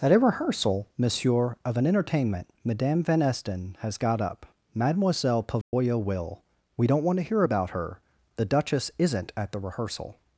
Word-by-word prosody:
"At 135 - +5
a 190 - +10
rehearsal, 110 - +2
Monsieur, 120 0 +2
of 125 -1 -2
an 125 - +3
entertainment 150 - +1 0.2
Madame 130 +9 +1
van 160 0 +3
Esten 95 -9 -2
has 110 -1 -5
got 115 -2 +1
up. 105 - -5 0.3
Mademoiselle 140 - +2
Pavoya 120 +3 -1
will" 95 -6 -4 0.4
"We 120 - +4
don't 145 +3 +3
want 180 +2 +2
to 180 - -1
hear 220 -3 +2
about 100 - +2
her. 90 0 -6 0.4
The 115 - +1
Duchess 145 +2 +1
isn't 175 0 0
at 105 -2 -4
the 105 - -6
rehearsal." 95 -3 -7
120 Hz, 170 wpm, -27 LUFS, 105-150 Hz, 0.4 s, a